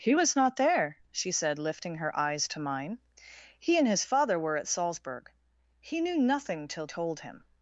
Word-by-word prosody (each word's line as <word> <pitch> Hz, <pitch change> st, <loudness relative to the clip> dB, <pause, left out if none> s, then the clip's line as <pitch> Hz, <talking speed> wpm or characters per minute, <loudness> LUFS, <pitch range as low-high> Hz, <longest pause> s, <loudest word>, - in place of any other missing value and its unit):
'He 240 Hz, +4 st, +5 dB
was 340 Hz, -1 st, +5 dB
not 260 Hz, -2 st, +4 dB
there,' 270 Hz, -, +3 dB, 0.2 s
she 185 Hz, -, -2 dB
said, 155 Hz, -4 st, +1 dB
lifting 155 Hz, +2 st, -5 dB
her 155 Hz, -1 st, -4 dB
eyes 150 Hz, 0 st, +1 dB
to -, -, -7 dB
mine; 140 Hz, -, -5 dB, 0.6 s
'he 335 Hz, +1 st, +3 dB
and 300 Hz, -, +6 dB
his 200 Hz, -6 st, +3 dB
father 265 Hz, -, +2 dB
were 155 Hz, -1 st, -1 dB
at 150 Hz, -, -4 dB
Salzburg. 170 Hz, -8 st, -3 dB, 0.5 s
He 320 Hz, +3 st, -5 dB
knew 345 Hz, +1 st, -1 dB
nothing 250 Hz, -, 0 dB
till 155 Hz, 0 st, -7 dB
told 165 Hz, 0 st, -5 dB
him. -, -, -15 dB
170 Hz, 190 wpm, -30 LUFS, -, 0.6 s, and